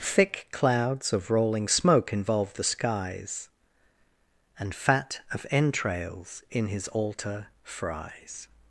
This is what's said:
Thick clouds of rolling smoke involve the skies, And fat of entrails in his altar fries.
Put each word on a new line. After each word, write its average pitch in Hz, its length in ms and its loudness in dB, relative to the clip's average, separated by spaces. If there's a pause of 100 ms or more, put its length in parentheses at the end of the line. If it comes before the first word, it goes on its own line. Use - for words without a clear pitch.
Thick - 480 2
clouds 127 600 2
of 98 160 -2
rolling 110 380 2
smoke 160 440 6
involve 104 440 0
the - 80 -6
skies, 98 880 -4 (1080)
And 98 140 -6
fat - 480 2 (100)
of - 200 -8
entrails 90 1000 -2
in 113 180 -2
his 98 200 -4
altar 104 600 -6 (160)
fries. - 840 -10 (220)